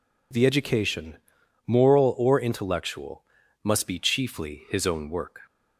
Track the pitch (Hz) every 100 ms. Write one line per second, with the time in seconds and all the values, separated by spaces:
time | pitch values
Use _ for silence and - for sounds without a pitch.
0 | _ _ _ 120 127 139 - 117 101 -
1 | 80 - _ _ _ _ - 120 131 143
2 | 131 120 123 135 117 113 98 85 - -
3 | 69 - _ _ _ _ 107 104 - 87
4 | - - 123 - 76 71 - 101 92 80
5 | 76 85 71 - - _ _